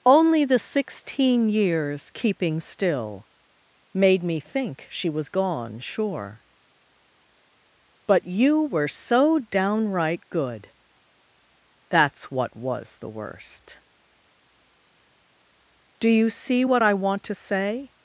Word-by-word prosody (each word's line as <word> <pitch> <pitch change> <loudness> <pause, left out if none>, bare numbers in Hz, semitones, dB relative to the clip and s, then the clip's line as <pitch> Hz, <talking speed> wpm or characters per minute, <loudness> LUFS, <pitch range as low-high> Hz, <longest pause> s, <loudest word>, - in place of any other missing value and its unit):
Only 310 +3 +7
the 260 -2 +4
sixteen 255 -1 0
years 165 -9 0
keeping 180 -8 -2
still 130 - -4 0.7
made 190 -1 +4
me 165 -2 -2
think 235 - -6
she 175 -3 -2
was 155 -1 -5
gone 165 - -3
sure... 115 - -6 1.7
but - - +4
you 265 - +3
were 155 - -1
so 265 - +3
downright 195 - -1
good, 125 - -5 1.2
that's - - +2
what 130 -5 -4
was 125 +2 -7
the - - -10
worst... 110 -1 -12 2.2
do 225 - +3
you 225 0 +5
see 250 +3 0
what 255 -3 +4
I 210 -1 +6
want 195 0 -1
to 210 - -6
say 205 +7 -3
195 Hz, 105 wpm, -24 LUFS, 155-240 Hz, 2.2 s, Only